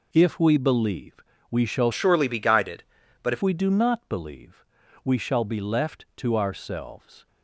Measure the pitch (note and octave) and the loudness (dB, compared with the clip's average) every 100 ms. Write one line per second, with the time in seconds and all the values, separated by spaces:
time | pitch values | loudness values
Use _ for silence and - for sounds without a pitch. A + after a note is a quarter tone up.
0 | _ D#3+ F3 - E3 D3+ C3 B2 A2 E2+ | _ 4 4 4 4 4 4 2 0 -2
1 | - _ _ _ _ A#2+ A#2 - A#2+ - | -10 _ _ _ _ -2 -2 0 0 2
2 | F#3+ E3+ C3+ A#2 A2+ A2 F#2+ E2+ _ _ | 2 2 0 0 2 2 0 -10 _ _
3 | _ _ A#2+ A#2+ G3 F3 F#3+ G3 A#3+ A#3 | _ _ -4 -2 -2 0 0 2 0 -2
4 | _ G2 D#2 C#2 C2 _ _ _ _ - | _ -8 -8 -14 -20 _ _ _ _ -10
5 | C3 B2+ - B2+ G#2 A2 G2+ A2+ D#3 - | -2 -2 0 -2 -2 -4 -4 -4 -4 -10
6 | - - A#2+ A2 G2 F#2 - F2 C2+ A2+ | -20 -8 -2 0 -2 -6 -10 -10 -10 -16
7 | _ - _ _ | _ -20 _ _